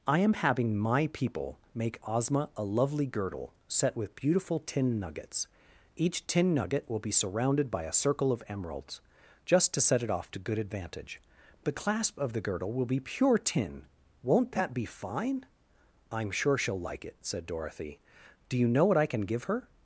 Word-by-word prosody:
"I 140 +4 +5
am 210 +3 +6
having 115 - +2
my 120 +9 +3
people 130 -5 -5 0.2
make 115 0 -3
Ozma 120 +7 0
a 105 - -4
lovely 135 +8 +1
girdle 105 -8 -5
set - - +2
with - - -6
beautiful 165 +3 +1
tin 130 -6 0
nuggets. 90 -6 -4 0.5
Each 170 +2 0
tin 175 -1 +4
nugget 140 -1 -1
will 110 -2 -2
be 105 - -6
surrounded 130 +8 +3
by 80 - -3
a 80 - -8
circle 140 -1 +4
of 115 -3 -2
emeralds, 100 -5 -8 0.5
just 180 +1 +6
to 140 - +3
set 125 -1 +6
it 120 - -4
off 90 -5 -3
to - - -8
good 110 +3 -3
advantage. 100 -5 -7 0.4
The - - +1
clasp 215 +1 -1
of 140 -5 -3
the 115 - -2
girdle 90 +2 -3
will 130 0 -1
be 130 +2 +1
pure 250 - +3
tin! - - -1 0.4
Won't 245 +1 +4
that 185 -9 0
be 125 -3 -3
fine?" 260 - -4 0.7
"I'm 110 -3 -3
sure 140 +9 +3
she'll 95 -6 0
like 80 -2 -8
it," - - -13
said 80 - -5
Dorothy. 80 -2 -8 0.5
"Do 125 - -1
you 120 -1 +4
know 135 +8 +6
what 195 -2 +5
I 150 - +6
can 125 -8 -2
give 115 +4 -3
her?" 235 +6 -3
125 Hz, 185 wpm, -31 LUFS, 110-155 Hz, 0.7 s, am